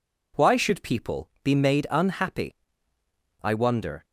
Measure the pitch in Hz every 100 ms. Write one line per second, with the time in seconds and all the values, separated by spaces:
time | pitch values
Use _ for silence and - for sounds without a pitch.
0 | _ _ _ - 156 247 - 190 - 117
1 | - 71 - _ - 139 139 143 - 147
2 | 190 - - - 78 _ _ _ _ _
3 | _ _ _ _ 101 110 120 117 90 73
4 | _